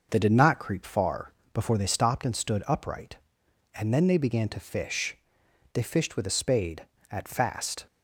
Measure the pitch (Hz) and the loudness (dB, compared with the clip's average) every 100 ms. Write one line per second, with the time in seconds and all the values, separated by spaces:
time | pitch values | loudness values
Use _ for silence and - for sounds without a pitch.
0 | _ 104 104 117 156 135 - 92 - 107 | _ 2 6 8 6 4 -6 -8 -2 0
1 | 90 - - _ _ - - 110 98 - | 0 -2 -10 _ _ -4 0 0 0 2
2 | 117 120 123 110 - 104 - - - - | 2 2 -4 -4 -2 -2 -2 -4 -4 -10
3 | - - _ _ _ _ _ - 107 127 | -12 -20 _ _ _ _ _ -6 0 2
4 | 185 180 131 113 110 - - 107 76 - | 4 4 2 0 -2 -4 -6 -6 -4 -4
5 | - - _ _ _ _ _ - 117 165 | -6 -8 _ _ _ _ _ -4 -2 -2
6 | - - 104 - - 127 85 78 - _ | -2 -6 -4 -4 0 0 0 -8 -16 _
7 | _ 98 - - 117 - - - - _ | _ -10 -6 -2 -2 -2 -8 -8 -14 _